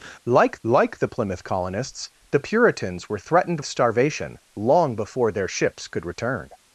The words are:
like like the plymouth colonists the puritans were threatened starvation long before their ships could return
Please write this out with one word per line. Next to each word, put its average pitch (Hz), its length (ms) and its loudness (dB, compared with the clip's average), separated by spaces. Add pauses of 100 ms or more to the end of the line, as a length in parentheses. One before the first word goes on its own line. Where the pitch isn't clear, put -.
(240)
like 160 380 4
like 151 360 2
the 127 100 0
plymouth 98 360 -4
colonists 95 680 -6 (200)
the 143 100 2
puritans 143 680 0
were 104 100 -4
threatened 165 460 0
starvation 117 720 0 (180)
long 127 400 2
before 110 360 0
their 92 160 -2
ships - 400 -2
could 85 180 -8
return 87 440 -6 (240)